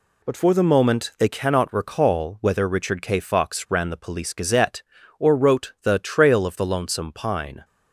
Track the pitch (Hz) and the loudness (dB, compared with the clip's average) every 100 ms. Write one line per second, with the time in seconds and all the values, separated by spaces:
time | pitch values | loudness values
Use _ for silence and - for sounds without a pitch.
0 | _ _ - - 175 185 175 139 123 117 | _ _ -12 0 2 2 4 4 4 0
1 | - _ 110 - 139 139 123 104 - - | -4 _ -2 0 0 0 0 -4 -6 0
2 | 139 85 80 104 104 95 98 92 - 92 | 2 2 -4 -2 -2 0 -2 -2 -4 -8
3 | - 95 - 98 80 - - 92 87 82 | -2 -4 0 0 0 -6 -4 -2 -2 -8
4 | - 87 85 - 87 120 113 - _ _ | -10 -8 -10 -8 0 2 0 -4 _ _
5 | - _ 156 143 139 131 - _ - 98 | -20 _ 0 4 2 2 -2 _ 0 0
6 | - - 151 117 90 - 92 92 87 - | -2 4 6 6 0 -2 -2 -2 -4 -6
7 | 80 - 113 90 73 67 _ _ _ | -8 -8 -6 -6 -8 -14 _ _ _